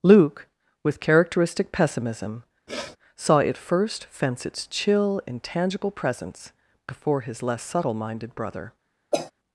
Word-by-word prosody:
Luke, 180 Hz, -6 st, +8 dB, 0.4 s
with 150 Hz, -2 st, 0 dB
characteristic 170 Hz, +4 st, +4 dB
pessimism, 120 Hz, -, -1 dB, 0.7 s
saw -, -, +5 dB
it -, -, +2 dB
first 200 Hz, +5 st, -1 dB
fence 130 Hz, -4 st, -3 dB
its -, -, -6 dB
chill, 205 Hz, -1 st, +2 dB
intangible 180 Hz, -, -3 dB
presence 125 Hz, -9 st, -5 dB, 0.4 s
before 145 Hz, -2 st, -1 dB
his 120 Hz, -2 st, -9 dB
less 120 Hz, -1 st, -2 dB
subtle 140 Hz, -8 st, -2 dB
minded 110 Hz, +2 st, -7 dB
brother. -, -, -8 dB
150 Hz, 115 wpm, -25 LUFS, 120-185 Hz, 0.7 s, Luke